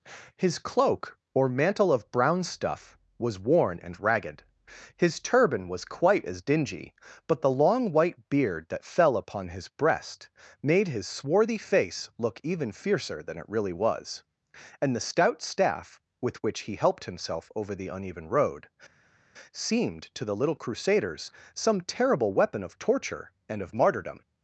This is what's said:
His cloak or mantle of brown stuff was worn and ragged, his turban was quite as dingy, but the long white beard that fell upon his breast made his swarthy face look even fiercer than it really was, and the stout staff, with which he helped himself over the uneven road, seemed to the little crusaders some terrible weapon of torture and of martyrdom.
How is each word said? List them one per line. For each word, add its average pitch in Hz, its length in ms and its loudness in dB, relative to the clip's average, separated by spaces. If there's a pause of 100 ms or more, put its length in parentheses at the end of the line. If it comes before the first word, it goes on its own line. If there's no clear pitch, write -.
(340)
His 185 220 0
cloak - 600 -2 (160)
or 135 120 4
mantle 165 460 4
of 120 160 -2
brown 147 320 2
stuff - 560 -6 (220)
was 113 180 -2
worn 104 440 2
and 87 180 -12
ragged, 98 420 0 (560)
his 175 220 2
turban 151 480 2
was 90 180 -6
quite 185 400 2
as 90 160 -8
dingy, 110 540 -2 (320)
but 151 160 0
the 135 80 6
long 185 400 4
white 156 360 2
beard 98 420 0
that - 140 -8
fell 156 320 4
upon 95 340 -4
his 87 180 -10
breast - 600 -2 (340)
made 180 240 4
his 117 180 -4
swarthy 208 540 0
face - 580 0
look 113 240 -4
even 151 300 -4
fiercer 123 500 -4
than 80 160 -10
it - 100 -12
really 101 260 -2
was, 92 500 -2 (580)
and 135 140 0
the 110 120 -6
stout 180 360 2
staff, 95 580 -2 (180)
with 120 220 -4
which 107 200 -2
he 101 160 -8
helped 180 260 2
himself 87 520 -8
over 104 200 -6
the 92 140 -8
uneven 87 380 -10
road, 98 420 -2 (840)
seemed 120 640 -2
to 117 100 -6
the 104 100 0
little 143 200 0
crusaders 120 760 -2 (220)
some 214 260 0
terrible 160 540 0
weapon 113 300 2
of - 160 -12
torture - 540 -2 (140)
and 104 140 -6
of - 100 -8
martyrdom. 110 520 0 (200)